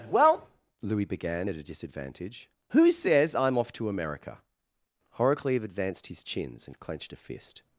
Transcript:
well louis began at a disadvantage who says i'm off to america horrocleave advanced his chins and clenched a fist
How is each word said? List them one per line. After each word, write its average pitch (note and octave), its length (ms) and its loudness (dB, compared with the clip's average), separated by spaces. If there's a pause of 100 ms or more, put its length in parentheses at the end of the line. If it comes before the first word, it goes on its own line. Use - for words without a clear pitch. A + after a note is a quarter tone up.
well D4+ 380 4 (340)
louis G#2 240 0
began F2 440 -4
at F2 100 -6
a D2+ 60 -12
disadvantage D2+ 840 -12 (220)
who E4 200 8
says D#3+ 440 4
i'm C3 220 2
off A#2 160 0
to A2 160 -4
america D#2+ 520 -6 (760)
horrocleave C3 480 2
advanced F#2+ 440 -6
his - 160 -12
chins B1+ 440 -8
and C#2 120 -18
clenched - 320 -10
a - 40 -12
fist - 480 -14 (140)